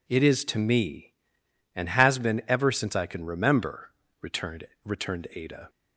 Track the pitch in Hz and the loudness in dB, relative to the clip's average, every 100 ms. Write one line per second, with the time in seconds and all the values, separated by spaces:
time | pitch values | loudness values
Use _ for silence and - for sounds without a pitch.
0 | _ 127 143 131 - 110 107 120 92 73 | _ 4 4 4 -2 -2 2 2 0 -6
1 | - _ _ _ _ _ _ 95 87 107 | -20 _ _ _ _ _ _ -8 -2 4
2 | 131 131 117 110 - 123 135 - 107 98 | 4 4 0 0 0 0 0 0 -2 -2
3 | 87 90 82 85 117 143 82 71 - _ | -4 -6 -8 0 4 4 2 -10 -18 _
4 | _ _ - - 87 82 - _ 101 101 | _ _ -10 -8 -8 -10 -16 _ -8 -6
5 | - 87 82 90 80 71 73 _ _ | -4 -6 -8 -12 -12 -14 -18 _ _